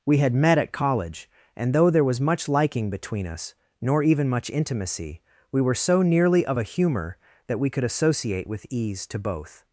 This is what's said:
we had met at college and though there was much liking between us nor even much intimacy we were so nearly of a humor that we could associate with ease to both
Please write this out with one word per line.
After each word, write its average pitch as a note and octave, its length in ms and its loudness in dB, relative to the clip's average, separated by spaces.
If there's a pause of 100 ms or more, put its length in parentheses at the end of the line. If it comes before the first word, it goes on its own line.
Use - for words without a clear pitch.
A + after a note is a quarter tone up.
we D3 120 4
had C#3 160 2
met D#3 240 4
at C3 140 -2
college A2 580 -4 (260)
and B2 180 -2
though E3 160 6
there D#3+ 140 4
was B2+ 160 0
much D#3 300 -2
liking C#3 400 0
between G2 380 -6
us E2 260 -10 (260)
nor C#3+ 240 0
even D3 260 2
much B2 200 -2
intimacy F#2 720 -4 (300)
we C3+ 100 0
were B2+ 140 2
so F3+ 260 2
nearly F3 440 4
of B2+ 140 -2
a A#2 60 -2
humor A2+ 540 -2 (300)
that A2+ 120 -4
we C#3 100 0
could C3 140 -2
associate A#2+ 640 -2
with G#2+ 220 -8
ease G#2+ 380 -6
to A2 120 -8
both F#2 540 -8